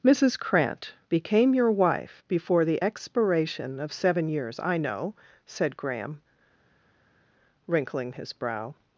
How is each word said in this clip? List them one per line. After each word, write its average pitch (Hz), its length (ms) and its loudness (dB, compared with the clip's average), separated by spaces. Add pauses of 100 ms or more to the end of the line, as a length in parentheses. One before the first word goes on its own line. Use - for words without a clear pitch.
'Missus 262 320 6
Krant - 580 0 (160)
became 214 440 4
your 247 160 2
wife 190 580 0
before 170 380 2
the 160 160 0
expiration 165 1000 -2
of 151 100 -8
seven 170 380 0
years, 135 320 -4
I 175 180 -2
know,' 143 380 -4 (320)
said 147 280 -4
Graham, 135 460 -6 (1500)
wrinkling 135 460 -2
his - 200 -12
brow. 117 420 -8 (220)